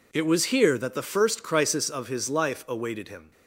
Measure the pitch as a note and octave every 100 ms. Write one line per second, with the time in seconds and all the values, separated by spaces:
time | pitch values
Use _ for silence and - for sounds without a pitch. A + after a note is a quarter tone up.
0 | _ C#3+ D#3+ E3+ - C4 F#3+ B2 B2 C#3+
1 | - G3 A3 - - D#3+ C#3+ D3+ - C#3+
2 | A#2 B2+ A2 D3+ D#3 B2+ - A#2 A#2 G#2+
3 | F#2+ G2 D#2+ _